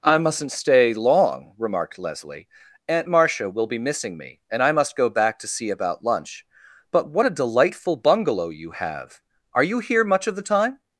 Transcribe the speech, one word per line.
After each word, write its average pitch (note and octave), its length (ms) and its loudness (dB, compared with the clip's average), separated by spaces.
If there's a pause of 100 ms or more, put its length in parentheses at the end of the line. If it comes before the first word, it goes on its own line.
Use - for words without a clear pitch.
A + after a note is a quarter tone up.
"I D#3 140 4
mustn't D#3 340 -2
stay B2 440 4
long," A2 640 2
remarked G#2 400 -4
Leslie. D2+ 480 -10 (400)
"Aunt E3 200 -2
Marcia D#3+ 440 2
will A2 160 -2
be A#2 120 -6
missing A#2 380 -6
me C2 240 -18 (100)
and A#2 120 -2
I C#3+ 100 4
must D3+ 240 0
go B2 140 2
back A2 300 0
to - 80 -12
see - 200 -6
about F#2 380 -4
lunch. G2+ 420 -4 (460)
But E3 160 0
what F#3 180 0
a C4 60 2
delightful C#3+ 680 0
bungalow C#3 540 0
you D#2+ 220 -12
have! D2+ 500 -10 (320)
Are B2+ 100 2
you A3 160 -2
here A3+ 240 0
much G3 240 0
of G3 80 -4
the G3+ 60 -10
time?" G#3+ 380 -2 (200)